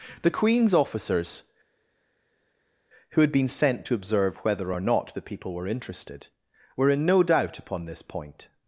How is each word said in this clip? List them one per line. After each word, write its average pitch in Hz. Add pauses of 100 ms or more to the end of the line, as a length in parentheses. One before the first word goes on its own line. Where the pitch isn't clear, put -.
(240)
The 170
Queen's 226
officers, 101 (1700)
who -
had 151
been 135
sent 127
to 127
observe 98
whether 95
or 90
not 104
the -
people 95
were 90
interested, 95 (480)
were 135
in 143
no 185
doubt 143
upon 85
this 82
point. - (180)